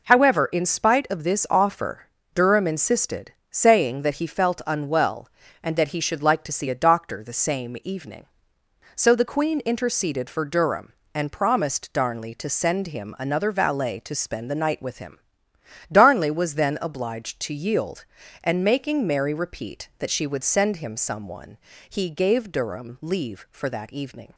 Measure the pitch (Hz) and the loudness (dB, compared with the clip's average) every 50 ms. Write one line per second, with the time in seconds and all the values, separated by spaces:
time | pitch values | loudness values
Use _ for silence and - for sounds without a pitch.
0 | _ - 247 247 277 277 220 165 139 - - 175 180 - - - - 220 240 277 | _ 6 6 6 8 6 4 4 0 0 0 -2 -2 -2 -4 0 2 2 2 2
1 | 285 - 202 165 147 170 196 208 - - - 185 202 202 - - - 85 - - | 0 -4 -8 -4 -2 -2 0 -2 0 2 4 4 4 2 0 -4 -6 -6 -6 -10
2 | - _ _ _ _ _ _ 175 180 190 208 214 190 165 156 156 - - 240 233 | -16 _ _ _ _ _ _ 2 4 4 4 4 2 0 -2 -2 0 0 0 0
3 | - - - 92 98 - _ _ _ _ - - - 226 226 202 147 120 123 139 | 0 -4 -6 -10 -10 -14 _ _ _ _ -6 4 6 8 8 8 4 0 -4 -2
4 | 143 147 139 - 170 151 - - 185 180 175 - - - 156 151 147 139 156 160 | -2 -2 -2 -2 -8 -6 0 0 0 0 0 -2 -4 -4 -4 -4 -2 0 2 2
5 | 139 104 110 113 - _ _ _ - - - _ - 165 160 165 156 143 - 170 | 2 2 -2 -6 -14 _ _ _ -20 -20 -20 _ -6 -2 2 2 0 0 0 -4
6 | 151 - 170 143 147 156 160 156 _ - 147 - 156 135 123 - 165 165 165 170 | -4 -4 -4 2 4 2 2 2 _ -10 -8 -6 -4 -6 -4 2 4 4 4 4
7 | - - 110 98 107 117 117 - - 156 143 131 123 120 123 - _ - 190 - | 0 -10 -12 -12 -10 -10 -6 -4 -2 -2 -2 -4 -4 -8 -10 -10 _ -8 -8 -8
8 | - - - 85 - _ _ _ _ _ _ _ _ _ _ _ _ - - - | -10 -12 -16 -16 -20 _ _ _ _ _ _ _ _ _ _ _ _ -16 -8 2
9 | - 233 240 220 240 - - 285 294 311 320 294 - 226 240 226 254 240 - - | 4 4 6 6 2 0 2 0 0 2 0 -2 0 -2 -2 0 -2 -2 -2 -2
10 | - 165 135 131 127 127 - 160 156 143 156 170 170 143 101 82 95 - _ _ | -2 -2 -2 -2 -4 -4 -4 -6 -4 0 2 2 2 2 0 -2 -6 -14 _ _
11 | _ _ _ 151 147 147 - - 202 208 254 226 160 139 - - - - _ 143 | _ _ _ -4 -4 -4 -2 0 2 2 2 2 2 0 -2 -6 -8 -4 _ 0
12 | 131 123 117 117 113 113 113 - - 143 - - - 165 175 196 190 170 147 117 | 0 0 -2 -6 -8 -10 -10 -8 -6 -6 -4 0 0 0 0 0 -4 -4 -6 -8
13 | 101 104 117 - 131 139 143 156 196 214 196 190 180 151 143 139 135 120 101 - | -8 -8 -8 -8 -4 -2 -2 0 0 0 0 2 0 2 2 0 -2 -2 -4 -6
14 | _ - 151 - - - 110 110 117 123 147 156 160 156 147 - - 127 - - | _ -8 -6 -6 -6 -6 -6 -6 -4 -4 -2 0 0 0 -2 -2 -6 -10 -8 -10
15 | 101 80 - _ _ _ _ _ _ _ _ _ _ - - - - - 156 190 | -14 -16 -16 _ _ _ _ _ _ _ _ _ _ -20 -20 -20 -16 4 8 8
16 | 226 277 277 208 160 147 151 165 180 165 143 151 151 139 147 - - 160 143 135 | 8 8 8 4 2 0 0 0 -2 -2 0 0 0 0 0 -2 -6 -8 -6 -6
17 | 123 113 113 113 113 - - _ - - 151 143 160 208 226 160 107 87 - - | -6 -6 -6 -8 -10 -12 -10 _ -8 -8 -6 -4 -2 0 0 0 0 -2 -8 -14
18 | - _ _ _ - - - - - 170 170 180 185 202 233 277 - 294 302 302 | -18 _ _ _ -20 -20 -20 -4 -2 -2 0 2 2 2 2 2 0 -2 -2 0
19 | 233 170 143 139 139 147 151 156 175 - - - 117 98 67 _ - _ _ _ | 0 2 2 2 0 0 0 -2 -4 -6 -6 -10 -10 -10 -10 _ -16 _ _ _
20 | - 127 - - 160 143 143 135 - - - 202 202 214 202 160 156 113 107 113 | -6 -4 -2 -4 -2 -2 -4 -4 -2 0 2 2 2 0 -2 -4 -8 -8 -6 -6
21 | - - 117 107 104 92 90 95 - - 107 _ _ - - - - _ - 208 | -6 -6 -6 -8 -8 -12 -12 -14 -14 -18 -20 _ _ -20 -20 -20 -20 _ -6 -6
22 | 190 170 151 - 185 190 220 254 220 202 160 151 123 107 90 110 123 117 127 - | -6 -4 -2 -2 2 2 2 0 0 -4 -4 -4 -2 -2 -6 -8 -10 -14 -14 -12
23 | - 160 185 190 143 117 98 - - _ _ - - 135 123 110 107 - - 143 | -6 -4 -4 -4 -4 -6 -8 -12 -16 _ _ -8 -6 -6 -4 -6 -8 -8 -8 -10
24 | 139 131 - 120 110 - - | -10 -10 -10 -16 -18 -18 -20